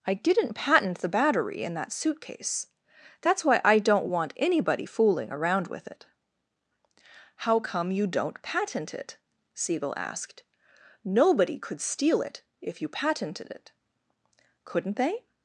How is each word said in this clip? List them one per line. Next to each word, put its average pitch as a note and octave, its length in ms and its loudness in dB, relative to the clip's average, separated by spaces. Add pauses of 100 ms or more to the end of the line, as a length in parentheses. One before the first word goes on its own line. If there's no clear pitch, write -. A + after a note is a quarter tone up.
I G3 100 0
didn't F4 400 2
patent C4+ 440 2
the F3+ 100 -2
battery G3 540 2
in E3+ 120 -4
that D#3+ 160 -6
suitcase. - 760 -6 (540)
That's F4+ 240 0
why B3+ 180 6
I G#3+ 140 6
don't G#3 300 4
want F3 280 -2
anybody C#4+ 520 0
fooling F3+ 480 2
around E3+ 340 0
with - 220 -10
it." - 180 -16 (1300)
"How A3+ 220 2
come F3+ 300 -2
you G3 160 0
don't D3 380 -4
patent E4+ 500 -4
it?" - 240 -12 (380)
Siegel C#3+ 420 -4
asked. - 460 -10 (600)
"Nobody A3 540 4
could - 240 -10
steal C#4 420 0
it - 220 -8 (160)
if - 220 -8
you D3+ 80 -6
patented C#4+ 600 -4
it." - 220 -16 (960)
"Couldn't F#3+ 320 -4
they?" F4 260 -2 (200)